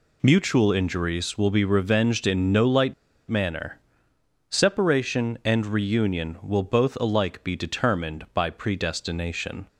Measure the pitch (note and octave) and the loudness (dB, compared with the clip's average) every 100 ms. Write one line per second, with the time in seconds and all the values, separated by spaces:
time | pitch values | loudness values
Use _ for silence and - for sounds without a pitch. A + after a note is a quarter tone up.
0 | _ _ B2+ F#3 - C3+ G#2 G2 F#2 F2+ | _ _ 4 4 4 4 4 2 0 -2
1 | E2+ E2+ - - G2+ G#2 G2 G2+ F#2 A2 | -2 -4 -6 -2 0 2 2 0 2 2
2 | A#2 A2+ G2+ F#2+ F#2 G2+ B2 C3 C3+ - | 2 0 0 0 2 4 4 2 0 -4
3 | _ _ - A2 F#2 D#2+ - - _ _ | _ _ -4 -2 -2 -4 -10 -14 _ _
4 | _ _ _ _ _ - G3 - F#3 C#3 | _ _ _ _ _ 0 0 2 2 2
5 | B2 B2+ A#2 A2+ A2+ A2+ G#2 G#2+ G2 A2+ | 0 -2 -2 -2 0 0 0 -2 0 2
6 | G#2+ F2 D#2+ E2+ G2+ G2+ F#2 A#2 C3 - | 2 0 -4 -8 -2 -2 2 2 0 0
7 | A#2 G#2+ F#2 - - E2+ E2+ - B2+ F#2+ | 0 0 0 -4 -8 -6 -6 -2 0 0
8 | D#2+ D#2 - - E2 - A2 F#2+ E2+ - | -4 -8 -6 -2 -2 -4 -6 -2 -4 -4
9 | - E2+ E2+ E2+ - - G2 | -6 -4 -4 -6 -8 -10 -12